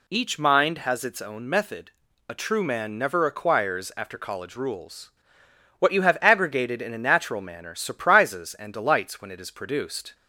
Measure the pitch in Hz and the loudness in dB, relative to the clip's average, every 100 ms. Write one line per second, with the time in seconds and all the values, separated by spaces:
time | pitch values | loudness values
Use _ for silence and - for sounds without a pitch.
0 | _ 202 247 - 147 139 151 160 131 127 | _ -4 -4 0 4 6 4 0 -2 -2
1 | 127 - 101 107 123 185 208 87 - _ | -4 -8 -12 -10 -2 -2 -2 -12 -14 _
2 | _ _ - - - 214 175 117 110 107 | _ _ -14 -10 -2 0 0 -2 -4 -4
3 | 139 175 151 - 175 143 101 90 95 - | -2 2 0 0 2 2 2 -4 -6 -8
4 | 107 - - 98 90 117 135 95 80 - | -10 -8 -8 -8 -8 -6 -4 -6 -10 -16
5 | - _ _ _ _ _ _ _ 185 190 | -18 _ _ _ _ _ _ _ 2 6
6 | 185 156 190 220 170 131 123 120 117 113 | 4 6 6 6 4 0 -2 -4 -6 -4
7 | 127 165 - 110 95 85 85 82 - - | 2 2 2 -8 -8 -12 -12 -10 -10 -2
8 | 175 208 156 95 82 - 104 107 120 147 | 6 6 6 -2 -12 -12 -12 -4 2 2
9 | 92 - 98 90 90 - 98 139 85 - | 0 -12 -14 -12 -14 -12 -6 -6 -6 -10
10 | - - | -14 -20